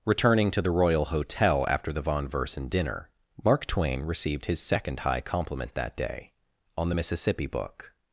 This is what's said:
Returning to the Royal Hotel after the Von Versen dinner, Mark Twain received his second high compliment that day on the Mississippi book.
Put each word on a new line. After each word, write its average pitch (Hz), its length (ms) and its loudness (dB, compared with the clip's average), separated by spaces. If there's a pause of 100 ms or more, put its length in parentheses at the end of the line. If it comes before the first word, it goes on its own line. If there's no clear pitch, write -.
Returning 110 460 4
to 92 140 0
the 90 80 2
Royal 85 340 4
Hotel 76 640 2
after 76 240 -2
the 76 80 -2
Von 71 260 -2
Versen 67 400 -4
dinner, 82 440 -2 (320)
Mark 131 240 2
Twain 67 340 -2
received 76 440 -2
his 85 140 0
second - 420 -2
high 65 200 -2
compliment 76 540 -6
that 58 200 -6
day 60 360 -8 (440)
on 82 140 -2
the 87 60 0
Mississippi 82 540 0
book. - 460 -8 (200)